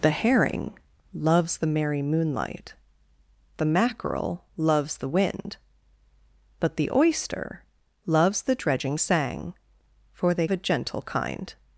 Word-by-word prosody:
"The 155 - +5
herring 230 +12 +2 0.4
loves 165 +2 +2
the 160 - -1
merry 150 -2 0
moonlight, 155 +1 -2 0.8
The - - 0
mackerel 180 +1 0
loves 155 -2 +1
the 135 - -6
wind, 195 +4 -1 1.0
But - - -1
the - - 0
oyster 315 +4 +1 0.4
loves 170 +5 +3
the 260 -1 +1
dredging 145 - -1
sang, 155 - 0 0.6
For 175 0 +1
they 165 -2 0
a 190 - +2
gentle 195 - -2
kind." - - -5
165 Hz, 115 wpm, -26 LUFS, 155-195 Hz, 1.0 s, The